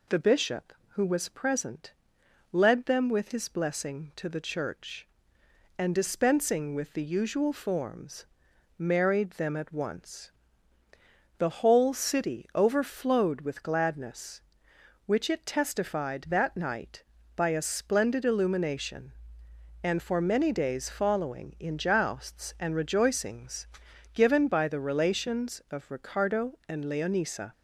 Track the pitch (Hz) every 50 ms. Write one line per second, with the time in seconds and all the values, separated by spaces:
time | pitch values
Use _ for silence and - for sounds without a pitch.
0 | _ _ - 165 - 208 254 294 - - 120 - _ - - _ _ _ - -
1 | 202 180 180 175 - - _ - - 269 269 254 - 127 107 - - - _ _
2 | _ _ _ _ _ _ _ _ _ _ - 175 196 214 247 247 247 - 254 254
3 | 254 247 226 208 208 - - 233 - - _ 175 165 147 147 - - 147 139 139
4 | 160 147 _ - - 170 160 160 - - - 175 151 120 76 _ - - - -
5 | - _ _ _ _ _ _ _ _ _ _ _ _ _ _ - 180 180 175 190
6 | 190 - - - 247 247 285 294 - - 214 156 151 147 143 143 147 - _ 156
7 | 151 151 170 190 220 214 - 277 294 294 285 - - 202 185 165 131 110 - -
8 | - 143 - - - _ _ _ _ _ _ _ _ _ _ - 165 170 175 175
9 | 180 190 196 202 208 180 - - 165 151 151 156 151 - 156 147 143 113 82 87
10 | - - - - - - _ _ _ _ _ _ _ _ _ _ _ _ - _
11 | _ _ _ _ _ _ _ _ 175 165 - - - 226 233 240 254 262 262 -
12 | - - - 269 - - 123 110 - - _ - 196 226 269 285 269 - - -
13 | - 254 262 247 214 170 143 127 147 143 135 - - 160 160 160 165 165 151 147
14 | 131 113 - - - - - - _ _ _ _ _ _ _ - - - _ _
15 | _ - 202 220 - - 320 320 _ - - 294 294 - - - 180 - - 156
16 | 143 135 135 135 - 160 175 180 247 269 - 180 175 135 120 113 - - - -
17 | _ _ _ - - - - - 170 170 160 156 156 - - - - - 202 202
18 | 220 240 240 269 233 247 226 208 190 185 190 185 175 151 139 139 - - - -
19 | 127 135 - - - - - - - - - - - - - - - 175 170 170
20 | - - 185 175 170 180 214 254 320 320 240 180 147 131 127 131 - - - -
21 | 202 202 208 196 175 131 123 123 113 139 - - 160 165 156 151 - 175 202 226
22 | 196 117 110 127 - - - - - - - - 180 165 160 160 156 156 190 202
23 | 226 262 254 - - 98 113 120 120 123 - - - - - - - - - -
24 | - - - - 226 233 277 294 294 277 185 160 156 151 151 143 135 139 139 147
25 | 160 175 196 - - 247 233 240 240 240 - - _ _ 147 143 - _ 139 131
26 | - - - 196 196 196 220 220 233 254 285 _ _ - 160 151 143 147 143 147
27 | 160 180 196 190 160 - - - 104 110 - _